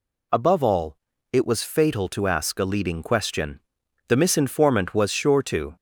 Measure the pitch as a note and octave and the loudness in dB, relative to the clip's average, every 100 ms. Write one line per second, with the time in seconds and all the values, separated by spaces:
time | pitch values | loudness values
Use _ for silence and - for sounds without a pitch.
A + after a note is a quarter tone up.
0 | _ _ _ A#2 C#3+ F#3 B2 F#2 D#2+ - | _ _ _ 0 2 2 2 2 -2 -12
1 | _ _ _ C3 - A2+ - - D#3 A#2 | _ _ _ -2 0 -2 -2 0 0 0
2 | F#2 - G2 E2 - - F#2+ G2+ F2+ E2 | -4 -2 -2 -2 -4 -4 -4 -2 -4 -6
3 | - A2+ - - D2+ C#2 _ _ _ _ | -2 -2 -2 -6 -6 -10 _ _ _ _
4 | _ A#2+ F3+ - C#3 - D3 A2+ F2+ G#2+ | _ 2 2 2 0 2 2 4 0 0
5 | G#2 - D3 C#3 - F2+ C#2+ D2+ | 0 0 2 2 0 -4 -6 -10